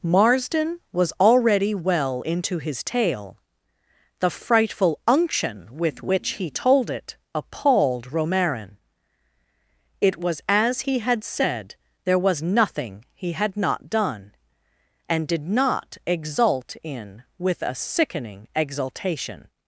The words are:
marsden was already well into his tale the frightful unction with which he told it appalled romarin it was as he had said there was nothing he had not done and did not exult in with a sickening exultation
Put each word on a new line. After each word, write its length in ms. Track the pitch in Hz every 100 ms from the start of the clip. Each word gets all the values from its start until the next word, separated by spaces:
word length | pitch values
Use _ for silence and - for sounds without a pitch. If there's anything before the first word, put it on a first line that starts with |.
marsden 760 | 170 180 220 262 - 320 311 339 _
was 220 | 175 175 -
already 560 | 202 254 233 202 202
well 460 | 202 165 170 135 127
into 360 | - 170 - 175
his 240 | 143 131
tale 540 | - 247 208 113 101 - _ _ _ _ _ _ _ _
the 100 | 180
frightful 720 | - - 226 220 - 180 151 -
unction 640 | 285 339 - 131 104 87
with 300 | 139 165 -
which 300 | - 190 -
he 180 | - 170
told 400 | - 254 269 190
it 260 | 123 - - _
appalled 800 | 151 - - 285 240 139 123 120
romarin 640 | 151 160 185 175 120 101 101 _ _ _ _ _ _ _ _ _ _ _ _
it 160 | 196 185
was 240 | 175 160 -
as 360 | 202 233 247
he 160 | - 262
had 260 | 220 240
said 520 | - - 226 120 98 - _ _
there 140 | - 185
was 240 | 185 156
nothing 640 | 165 214 214 - 117 98 -
he 180 | _ 180
had 240 | 156 208 208
not 320 | 170 127 160
done 440 | 220 185 107 101 _ _ _ _ _ _ _ -
and 200 | 160 156
did 200 | 165 151
not 500 | 226 269 143 _ -
exult 680 | - 175 156 147 226 131 - -
in 400 | 160 131 104 101 - _
with 240 | 180 175
a 140 | - 127
sickening 720 | - - 311 151 113 101 107 -
exultation 920 | 147 139 131 - 190 156 - 82 - _